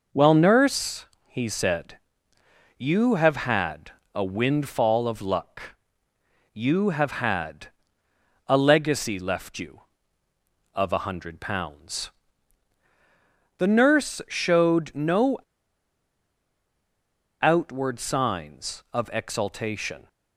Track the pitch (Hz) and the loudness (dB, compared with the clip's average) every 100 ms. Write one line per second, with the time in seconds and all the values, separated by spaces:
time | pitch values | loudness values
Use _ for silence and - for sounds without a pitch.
0 | _ 135 147 156 175 233 277 - - - | _ 4 6 6 6 6 2 0 -8 -10
1 | - _ _ - 117 - 98 85 - - | -18 _ _ -6 -6 -2 -2 -2 -6 -20
2 | _ _ _ _ _ _ _ _ 131 185 | _ _ _ _ _ _ _ _ -2 0
3 | 247 190 160 139 127 107 85 76 - - | 2 4 2 2 -2 0 0 -6 -18 -20
4 | _ - 95 98 123 147 139 - 113 113 | _ -6 -4 0 0 0 -2 0 2 2
5 | 120 104 98 92 - - - _ _ _ | -2 -6 -2 -4 -4 -18 -18 _ _ _
6 | _ _ _ _ _ 107 123 180 208 151 | _ _ _ _ _ -6 -2 0 0 0
7 | 147 - 120 92 78 73 - _ _ _ | -2 -2 -2 -2 -4 -14 -20 _ _ _
8 | _ _ _ _ - 135 139 156 151 139 | _ _ _ _ 0 4 6 4 4 -2
9 | - 95 92 87 - - 80 - _ _ | -4 -6 -4 -6 -6 -12 -12 -14 _ _
10 | _ _ _ _ _ _ _ - 95 92 | _ _ _ _ _ _ _ -4 -2 -2
11 | 92 90 85 82 - 98 82 73 78 - | -4 -8 -12 -12 -6 -6 -6 -12 -12 -12
12 | - _ _ _ _ _ _ _ _ _ | -12 _ _ _ _ _ _ _ _ _
13 | _ _ _ _ _ _ 180 220 269 302 | _ _ _ _ _ _ 2 4 6 4
14 | - - - - - 170 170 165 151 143 | 0 -12 -10 -6 2 4 4 2 -2 -6
15 | 156 185 262 254 _ _ _ _ _ _ | 0 2 2 -2 _ _ _ _ _ _
16 | _ _ _ _ _ _ _ _ _ _ | _ _ _ _ _ _ _ _ _ _
17 | _ _ _ _ 147 170 - 131 135 120 | _ _ _ _ 2 2 -2 -6 -6 -6
18 | - 139 127 90 76 69 - - _ 120 | -4 0 0 -2 -8 -14 -14 -14 _ -6
19 | 110 110 - - 101 - 110 104 - 69 | -4 -6 -6 -4 -4 -4 -8 -6 -10 -12
20 | - _ _ | -18 _ _